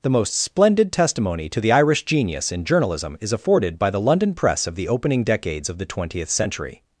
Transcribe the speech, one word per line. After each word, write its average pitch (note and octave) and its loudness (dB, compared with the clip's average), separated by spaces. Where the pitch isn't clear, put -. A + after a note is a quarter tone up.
The C3 2
most G#2+ 0
splendid G#3 2
testimony F#2 0
to - -2
the A2 4
Irish D3 4
genius F#2+ -2
in F2 -6
journalism E2 -2
is G#2 -6
afforded G#2+ 0
by G2 2
the G2 -2
London F3+ 2
press A#2 0
of E2+ -8
the F2 -6
opening B2+ 0
decades F#2 -2
of F2 -8
the F#2 -6
twentieth E2+ -6
century. - -4